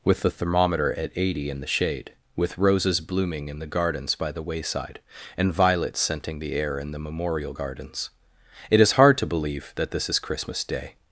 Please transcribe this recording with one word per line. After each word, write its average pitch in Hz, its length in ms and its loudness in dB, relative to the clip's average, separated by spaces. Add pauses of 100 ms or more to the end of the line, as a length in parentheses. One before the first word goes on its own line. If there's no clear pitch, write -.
With 95 180 4
the 90 100 2
thermometer 87 640 2
at 76 220 -4
eighty 85 340 -2
in 69 120 -6
the 67 60 -8
shade 76 440 -2 (220)
with - 240 -2
roses 95 440 2
blooming 80 480 -4
in 76 100 -8
the 78 80 -8
gardens 76 480 -2
by 78 160 -4
the 80 100 -6
wayside, 80 580 -6 (380)
and 95 160 2
violets 90 460 2
scenting 78 400 -4
the 73 160 -6
air 73 240 -2
in 73 120 -6
the 73 80 -8
Memorial 78 540 -4
Gardens, 69 600 -8 (600)
it 107 100 8
is 104 120 8
hard 135 260 8
to - 80 -2
believe 73 480 -4
that 80 160 -2
this - 180 -4
is - 100 -2
Christmas - 440 -6
Day. 71 360 -6 (140)